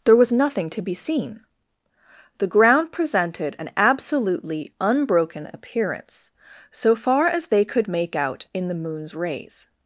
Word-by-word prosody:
There 225 - +8
was 245 +1 +5
nothing 240 - +1
to 215 - -6
be 180 -2 -5
seen. 235 - -3 1.0
The 200 - 0
ground 240 - +6
presented 175 - -2
an 160 - -9
absolutely 200 - +1
unbroken 175 - +1
appearance, 230 -2 -4 0.4
so 225 0 +3
far 255 +7 +2
as 340 -1 0
they 205 -2 +4
could 225 -3 -1
make 170 -1 -3
out 140 -3 -3
in 185 -1 -4
the 180 - -4
moon's 155 -2 -8
rays. 165 -5 -6
205 Hz, 145 wpm, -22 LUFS, 170-250 Hz, 1.0 s, There